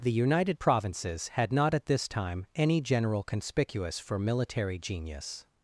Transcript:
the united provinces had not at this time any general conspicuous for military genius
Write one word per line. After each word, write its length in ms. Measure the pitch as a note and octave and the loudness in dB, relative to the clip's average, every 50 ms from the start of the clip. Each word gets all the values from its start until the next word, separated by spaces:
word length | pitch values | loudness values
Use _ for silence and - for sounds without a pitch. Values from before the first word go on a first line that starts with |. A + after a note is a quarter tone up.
the 100 | B2 B2 | 0 2
united 480 | A2+ A2+ B2 C3+ D3+ E3+ F#3 F#3+ E3 | 2 4 4 4 4 4 2 0 -2
provinces 680 | - - D#3 C3 A2 G2+ G2 F2 - - F#2 E2 D#2 - | 2 4 4 4 4 2 -2 -4 -4 -4 -6 -4 -4 -8
had 240 | - - - A#2 G2+ | -4 0 0 0 2
not 220 | B2+ C#3 D3 D#3 D#3+ | 2 2 2 2 2
at 120 | C#3+ _ | 0 _
this 220 | - C#3+ - - | 2 0 0 0
time 380 | - - A2+ G2 F2+ F2 F2+ F#2+ _ _ | -2 -4 -2 -2 -2 -4 -6 -8 _ _
any 240 | - D3+ D#3 E3 E3 | 2 2 4 4 2
general 420 | C3+ - C3 A#2 A2+ A2 G#2+ G#2 | 2 2 2 2 4 2 0 0
conspicuous 800 | G2 - - G#2+ - - - D3+ C#3+ - - G#2+ F2+ E2+ - - | -2 -2 -4 -4 -4 -2 -2 -2 -2 0 -2 -4 -4 -4 -6 -8
for 180 | - - G#2+ | -6 -4 -2
military 600 | G2 G2+ A2 A#2+ B2 B2 - - B2 G#2 F#2+ F#2 | 0 0 0 0 0 -2 -2 -2 -2 -2 -2 -4
genius 680 | F2+ - - G2+ E2+ D#2+ D#2+ D2+ C#2+ - - - - - _ _ _ | -6 -6 -6 -6 -6 -6 -8 -8 -10 -10 -10 -12 -14 -16 _ _ _